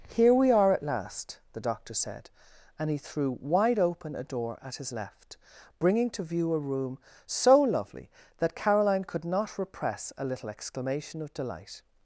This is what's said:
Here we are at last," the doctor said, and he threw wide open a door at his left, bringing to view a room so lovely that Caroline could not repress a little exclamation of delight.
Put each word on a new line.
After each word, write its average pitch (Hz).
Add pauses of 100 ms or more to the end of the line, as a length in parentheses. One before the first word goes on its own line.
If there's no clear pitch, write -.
Here 233
we 262
are 196
at -
last," - (140)
the 113
doctor 113
said, 107 (500)
and 156
he 151
threw 139
wide 208
open 170
a -
door 117
at 131
his 135
left, - (420)
bringing 220
to 202
view 165
a 160
room 135 (300)
so 269
lovely 127 (300)
that -
Caroline 208
could 165
not 190
repress -
a 139
little 127
exclamation 135
of 147
delight. 113 (240)